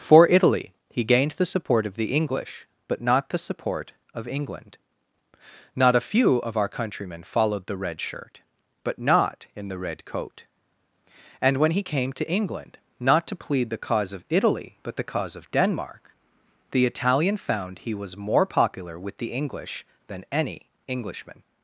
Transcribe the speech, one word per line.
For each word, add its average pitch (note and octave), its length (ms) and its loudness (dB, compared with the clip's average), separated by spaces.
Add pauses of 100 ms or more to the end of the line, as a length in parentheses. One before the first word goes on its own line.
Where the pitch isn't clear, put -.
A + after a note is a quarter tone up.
For D#3+ 280 10
Italy D#3+ 440 2 (160)
he C3 140 -2
gained B2 300 4
the F#3 120 0
support A#2+ 400 0
of G2 100 -6
the A2 160 -2
English, B2+ 540 -4 (220)
but - 140 -4
not B2 280 0
the - 80 -2
support F#2+ 560 -6 (220)
of A2+ 120 -8
England. A#2 520 -8 (960)
Not B2+ 200 4
a A#2+ 120 2
few G3+ 320 4
of A2 180 -4
our G#2 100 2
countrymen F#2+ 560 -8
followed G#2+ 440 0
the G2+ 100 -4
red F2 240 -4
shirt; - 400 -12 (420)
but - 140 -4
not C3 480 0 (100)
in G2+ 120 -8
the F#2+ 100 -6
red F2 260 -6
coat. - 420 -8 (960)
And C3+ 180 2
when D#3 140 4
he F#3 120 0
came C3+ 320 -4
to - 180 -4
England, A#2 460 -4 (200)
not C#3 300 4
to - 80 -6
plead C3 320 -2
the G#2+ 160 -6
cause G#2 300 -2
of F2+ 160 -12
Italy E3 540 0
but - 120 -8
the - 160 -6
cause G2 240 -4
of - 160 -14
Denmark, C#3 640 -2 (560)
the B2+ 140 4
Italian C#3 500 0
found F#2+ 440 -6
he A2 140 -6
was G2 220 -8
more A2 300 0
popular F#2 520 0
with G2 200 -8
the A2 160 -6
English A2+ 500 -6 (240)
than F#2+ 240 -10
any C3+ 300 -4 (260)
Englishman. G#2 560 -8 (200)